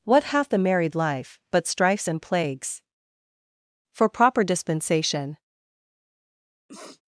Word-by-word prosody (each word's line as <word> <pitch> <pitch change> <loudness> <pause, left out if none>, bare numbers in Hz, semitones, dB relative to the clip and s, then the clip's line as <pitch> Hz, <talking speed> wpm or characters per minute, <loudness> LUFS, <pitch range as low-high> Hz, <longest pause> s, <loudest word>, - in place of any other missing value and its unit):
What 265 +6 +5
hath 285 -1 -1
the 215 - +1
married 180 -4 +1
life 150 -6 -4
but 175 -3 +1
strifes 190 +1 +1
and 160 -3 -4
plagues 150 -8 -4 1.1
For 220 -1 +3
proper 240 +2 +4
dispensation? 160 -5 -1
180 Hz, 100 wpm, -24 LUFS, 160-215 Hz, 1.1 s, What